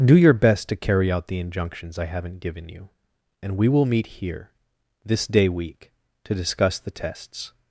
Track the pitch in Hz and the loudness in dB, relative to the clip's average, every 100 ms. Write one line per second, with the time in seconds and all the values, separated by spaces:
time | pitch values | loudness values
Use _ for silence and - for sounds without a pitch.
0 | 127 170 170 117 117 104 - 107 - 98 | 8 8 8 6 4 2 -2 -6 0 2
1 | 92 90 - 92 90 90 87 - 85 82 | 2 -2 -4 -8 -6 -6 -6 -8 -14 -10
2 | 80 87 87 90 87 80 82 85 98 _ | -8 -8 -10 -10 -10 -10 -16 -18 -20 _
3 | _ _ _ _ 101 98 117 143 135 117 | _ _ _ _ -8 0 2 4 2 0
4 | 110 - 92 80 92 _ _ _ _ _ | -2 -8 -8 -8 -14 _ _ _ _ _
5 | 101 110 - 107 95 87 82 - - _ | -4 -2 2 2 2 0 -8 -12 -20 _
6 | _ _ - 98 87 - 95 - - - | _ _ -8 -6 -6 0 0 0 -12 -10
7 | 82 - - - - _ _ | -10 -10 -18 -18 -18 _ _